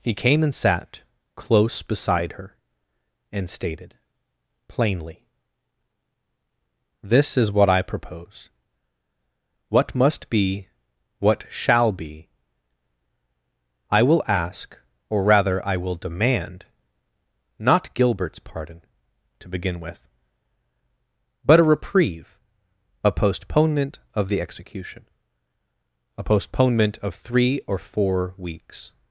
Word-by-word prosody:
He 115 -3 -2
came 125 +10 +3
and 150 -3 +1
sat - - -1 0.3
close 110 +1 +2
beside 90 -5 -2
her 95 +1 -16 0.7
and 100 -3 -5
stated, 80 -2 -8 0.7
plainly: 90 -8 -4 1.8
"This 130 +8 +2
is 115 -4 +3
what 100 -1 +4
I 95 0 +4
propose... 85 -2 -12 1.2
what - - +2
must 135 +4 +1
be... 100 -3 0 0.5
what - - +2
shall 120 -1 +3
be... 80 -4 -12 1.6
I 105 +1 +5
will 155 +6 +4
ask, 90 -5 -3 0.3
or 105 -3 -1
rather 100 -2 +4
I 95 -2 -1
will 90 0 -4
demand, 90 +2 -2 0.9
not - - +2
Gilbert's 115 -9 0
pardon, 80 +1 -12 0.6
to - - -19
begin 90 0 -5
with, 85 0 -13 1.4
but 155 +4 +9
a 165 -2 +5
reprieve, 150 - 0 0.6
a - - +4
postponement 145 +7 0 0.2
of 100 -3 -1
the 100 - 0
execution, - - -12 1.1
a - - -8
postponement 110 +1 +1
of 100 - -4
three 125 +3 0
or 95 - -2
four 95 0 -2
weeks. 85 -4 -12
100 Hz, 105 wpm, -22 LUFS, 90-120 Hz, 1.8 s, but